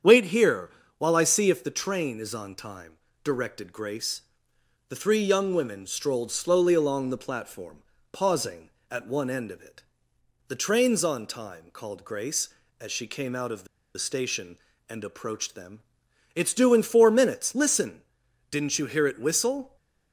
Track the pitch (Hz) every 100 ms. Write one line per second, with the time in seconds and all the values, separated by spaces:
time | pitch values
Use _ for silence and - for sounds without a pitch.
0 | 175 247 185 214 196 104 87 - _ _
1 | 156 165 160 - 202 170 143 - - 190
2 | 147 110 107 110 98 95 110 95 82 80
3 | _ _ 147 127 117 - 95 - 104 110
4 | - - _ _ _ _ _ _ _ 131
5 | 190 214 202 196 196 175 123 98 95 -
6 | 147 127 117 - 170 180 180 175 147 139
7 | 131 127 - 123 - - 85 80 _ _
8 | _ - 190 165 113 85 82 _ _ 123
9 | 107 143 127 131 110 87 - - _ _
10 | _ _ _ _ _ 131 - 220 254 208
11 | 170 131 107 120 107 85 82 - 110 98
12 | - 107 123 160 - _ _ _ 110 -
13 | 110 - 131 127 123 107 - _ _ -
14 | - 135 127 - 90 87 _ _ _ 113
15 | 101 - 113 107 - 104 90 107 _ _
16 | _ _ _ - 175 - 254 233 208 233
17 | 226 226 233 117 - 254 294 - 127 -
18 | _ _ _ _ _ 147 147 - 135 147
19 | 143 107 135 165 233 277 254 _ _ _
20 | _